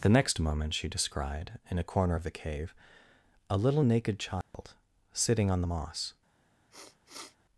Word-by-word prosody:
The 100 Hz, -, +5 dB
next 130 Hz, 0 st, +6 dB
moment 75 Hz, -1 st, -1 dB
she -, -, 0 dB
descried, 75 Hz, -, -3 dB
in 90 Hz, -, -2 dB
a 85 Hz, -, 0 dB
corner 90 Hz, -1 st, +1 dB
of 80 Hz, -, -3 dB
the -, -, -4 dB
cave, 80 Hz, +2 st, -8 dB, 0.8 s
a 95 Hz, -, +2 dB
little 140 Hz, +7 st, +4 dB
naked 115 Hz, -5 st, +3 dB
child, 90 Hz, -2 st, -7 dB, 0.4 s
sitting 110 Hz, -4 st, +3 dB
on 90 Hz, -1 st, +2 dB
the 90 Hz, -, 0 dB
moss. 85 Hz, -3 st, -4 dB
90 Hz, 150 wpm, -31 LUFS, 80-110 Hz, 0.8 s, next